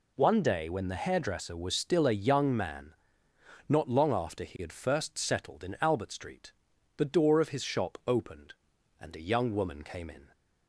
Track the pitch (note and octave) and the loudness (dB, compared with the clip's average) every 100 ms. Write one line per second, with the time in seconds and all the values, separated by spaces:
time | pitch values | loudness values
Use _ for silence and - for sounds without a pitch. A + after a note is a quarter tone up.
0 | _ - D3 A3 C#3+ F2+ D#2+ F#2 F#2+ F#2 | _ 2 4 6 4 0 -2 -4 -2 -2
1 | F3+ F#3 A#2 E2+ - E2+ F2+ - - F3 | 0 0 -2 -6 -8 -6 -4 -4 0 2
2 | C#3 G#2 G2+ C#3 C#3+ A#2+ F2 C#2+ D2 _ | 2 2 4 4 4 2 -2 -6 -14 _
3 | _ _ _ _ - - - D3 D#3 A#2+ | _ _ _ _ -20 -20 0 0 4 2
4 | D#3 G#2 E2 - F2 - E2 - B2 D3 | 4 2 -2 -8 -12 -10 -12 -6 -2 -2
5 | - - - A#2 - C#2 F#2 - D#3+ C#3+ | -2 -6 -2 -2 -4 -14 -12 -2 0 0
6 | - - - B1+ - _ _ _ _ - | -2 -10 -14 -16 -20 _ _ _ _ -4
7 | D3 F3 D3+ D#3 D#3 C3+ - - F2+ - | 0 4 6 4 2 -4 -4 -2 -2 -4
8 | - B2 - D2 D2 - _ _ _ _ | 0 0 0 -18 -20 -20 _ _ _ _
9 | D#2+ E2 E2 A2+ B2 G#2 F#2 C#2+ D2+ F2+ | -14 -10 0 2 2 0 -2 -4 -10 -10
10 | E2 D2 C#2 _ _ _ | -10 -14 -20 _ _ _